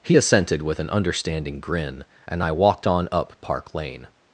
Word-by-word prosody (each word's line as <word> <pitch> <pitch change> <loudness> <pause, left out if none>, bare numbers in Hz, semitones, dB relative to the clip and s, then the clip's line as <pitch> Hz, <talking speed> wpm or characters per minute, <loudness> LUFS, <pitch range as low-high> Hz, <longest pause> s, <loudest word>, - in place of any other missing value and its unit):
He - - +6
assented 75 - +5
with 80 0 -3
an 80 - -4
understanding 80 -7 -2
grin, 70 -4 -5 0.2
and 85 0 -2
I 80 - +1
walked 100 +5 +3
on 90 -1 +2
up - - -1
Park - - -6
Lane. 65 -6 -8
80 Hz, 180 wpm, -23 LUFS, 75-90 Hz, 0.2 s, He